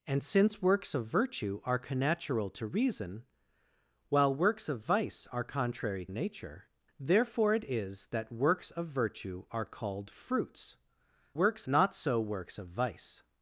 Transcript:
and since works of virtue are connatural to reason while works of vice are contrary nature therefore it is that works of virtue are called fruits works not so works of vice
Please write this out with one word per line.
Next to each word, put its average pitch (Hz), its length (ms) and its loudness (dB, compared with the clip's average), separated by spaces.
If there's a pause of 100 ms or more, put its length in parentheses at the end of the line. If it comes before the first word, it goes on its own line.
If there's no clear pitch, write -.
and 139 160 0
since - 380 4
works 190 320 2
of 120 120 0
virtue 117 580 -2
are 123 160 0
connatural 131 760 0
to 117 100 -4
reason 117 580 -2 (840)
while 143 240 4
works 180 340 2
of 120 160 -4
vice 180 480 -2
are 120 120 -2
contrary 120 640 -2
nature 95 560 -6 (340)
therefore 214 560 4
it 220 100 -2
is 101 420 -4
that 110 240 -4
works 139 400 0
of 170 160 -6
virtue 110 640 -4
are 113 140 -2
called 101 460 -6
fruits - 680 -6 (560)
works 196 360 0
not 160 260 4
so 120 280 0
works 104 360 -4
of 92 100 -8
vice 107 560 -4 (180)